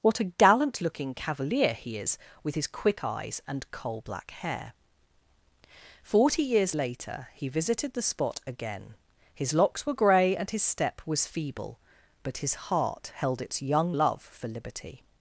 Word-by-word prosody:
What 220 Hz, +1 st, +4 dB
a 205 Hz, -6 st, -1 dB
gallant 225 Hz, +10 st, +7 dB
looking 145 Hz, -5 st, -3 dB
cavalier 145 Hz, -, 0 dB
he 115 Hz, -3 st, -8 dB
is, 100 Hz, -, 0 dB, 0.3 s
with 150 Hz, -1 st, -4 dB
his 155 Hz, -2 st, 0 dB
quick 210 Hz, -1 st, 0 dB
eyes -, -, -4 dB
and 135 Hz, -1 st, -7 dB
coal 115 Hz, -3 st, -7 dB
black -, -, -10 dB
hair! -, -, -6 dB, 1.3 s
Forty 280 Hz, +9 st, +4 dB
years 220 Hz, -, +3 dB
later 130 Hz, -2 st, -5 dB
he 140 Hz, -, -6 dB
visited 230 Hz, -, -1 dB
the 240 Hz, -, -2 dB
spot -, -, -1 dB
again; 115 Hz, -3 st, -9 dB, 0.4 s
his 140 Hz, 0 st, -2 dB
locks 165 Hz, -, +3 dB
were 290 Hz, -, 0 dB
gray 190 Hz, -6 st, +6 dB
and 195 Hz, -, -4 dB
his 220 Hz, -2 st, 0 dB
step -, -, 0 dB
was 155 Hz, -2 st, +1 dB
feeble, 150 Hz, -5 st, -7 dB, 0.4 s
but -, -, -6 dB
his -, -, -2 dB
heart -, -, -1 dB
held 130 Hz, -1 st, -2 dB
its 125 Hz, -, -3 dB
young 150 Hz, +5 st, +2 dB
love 155 Hz, -2 st, +2 dB
for 125 Hz, -, -11 dB
Liberty. 115 Hz, 0 st, -11 dB
155 Hz, 160 wpm, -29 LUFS, 130-210 Hz, 1.3 s, gallant